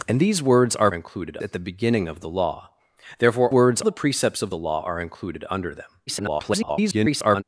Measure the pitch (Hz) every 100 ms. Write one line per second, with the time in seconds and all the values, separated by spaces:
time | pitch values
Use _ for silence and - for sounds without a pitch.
0 | - 123 196 196 135 123 123 - 104 87
1 | - 101 80 76 104 92 87 95 117 113
2 | 85 78 87 90 85 - - _ _ _
3 | - - 117 117 123 127 123 117 220 -
4 | 147 131 120 - 104 87 82 78 87 85
5 | 85 - 95 78 - 95 87 71 - _
6 | - - 101 76 - 202 233 76 208 107
7 | 110 143 110 101